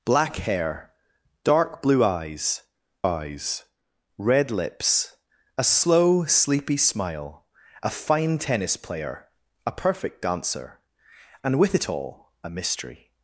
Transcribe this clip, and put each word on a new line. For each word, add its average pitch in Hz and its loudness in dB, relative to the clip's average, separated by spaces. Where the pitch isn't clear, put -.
Black 147 2
hair, 85 -2
dark 160 2
blue 135 6
eyes 80 -2
eyes, 78 -4
red 123 2
lips, - -2
a 131 -2
slow 175 4
sleepy 143 0
smile, 80 -4
a 107 0
fine 160 0
tennis 104 -2
player, 78 -8
a 113 -2
perfect - -4
dancer, 87 -4
and 131 0
with 190 4
it - 0
all 69 -8
a 85 -10
mystery. 85 -8